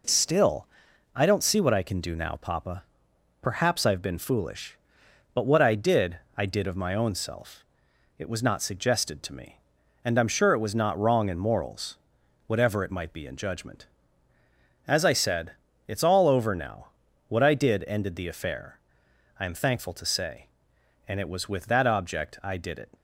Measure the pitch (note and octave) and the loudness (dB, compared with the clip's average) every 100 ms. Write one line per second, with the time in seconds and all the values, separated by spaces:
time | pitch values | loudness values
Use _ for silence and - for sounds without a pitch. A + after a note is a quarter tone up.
0 | - - - E3+ D3+ C#2+ - _ _ _ | 0 0 2 4 4 2 -10 _ _ _
1 | _ B2+ D#3+ G3+ - G#3+ D#3 G#2 F2+ F#2 | _ 2 4 4 4 2 4 2 0 -4
2 | E2+ E2 D#2+ D#2 - E2 F2+ F2+ _ _ | -4 -4 -6 -6 -4 -4 -4 -10 _ _
3 | _ _ _ _ B2+ - E3 E3+ A2+ F#2 | _ _ _ _ -6 0 0 2 2 2
4 | F#2+ E2+ - B2 D2+ - - - _ _ | -2 -6 -2 -2 -2 -10 -14 -18 _ _
5 | _ _ _ - A#2 D#3 B2+ A2 C3+ D#3+ | _ _ _ -2 4 6 6 4 2 2
6 | F2+ F2 _ - G2+ G#2 F#2+ F2+ F2+ G2+ | 2 -4 _ -6 -2 -2 -2 -2 -2 0
7 | A#2 F#2+ - G1+ - - _ _ _ _ | -2 -2 -8 -10 -16 -20 _ _ _ _
8 | _ _ D2+ A2 A#2+ G2+ - F#2+ B2 A#2 | _ _ -8 0 0 0 -4 -2 0 0
9 | - D2 - C2+ - _ _ _ _ _ | -2 -8 -12 -14 -16 _ _ _ _ _
10 | B2 A#2+ A2+ - G#3 C3+ G#2+ A2 G#2+ E2+ | 0 2 2 2 2 2 0 0 0 2
11 | G#2+ A#2 G2+ E2+ G#2 G#2+ C2 G#1+ - - | 4 4 2 -2 0 0 -2 -10 -14 -14
12 | _ _ _ _ - A2 A#2+ G2+ F#2 F#2 | _ _ _ _ -4 2 2 2 -4 -6
13 | E2 E2 C#2 C2 G2+ F2+ - - - _ | -8 -10 -12 -8 -8 -8 -12 -20 -20 _
14 | _ _ _ _ _ _ _ _ - D3+ | _ _ _ _ _ _ _ _ 0 2
15 | E3+ C3 - E2+ E2 - _ _ - - | 4 2 0 -2 -6 -16 _ _ -12 0
16 | E3 F#3+ E3 C3 A2 F2+ C2+ G#1 - _ | 4 6 6 4 2 -4 -6 -14 -20 _
17 | _ _ _ A2 C#3 D3 C#3 G2+ - G#2 | _ _ _ 2 4 4 2 0 0 -4
18 | G2 F2 F2 - F2+ C#2 C#2 - _ _ | -4 -6 -8 -6 -6 -6 -12 -20 _ _
19 | _ _ _ _ F#2+ E2 C#3 A#2+ - F2 | _ _ _ _ -8 -2 -2 -2 -6 -8
20 | - - F2 A1+ - _ _ _ _ _ | -6 -4 -6 -10 -20 _ _ _ _ _
21 | - G2 E2+ F2+ - G2 - B2 B2+ G#2 | -8 -6 -4 -8 -6 -8 0 2 4 0
22 | F2 D#2+ D#2 - G2 F#2 F2 D2+ - _ | -2 -8 -8 -10 -8 -8 -8 -10 -14 _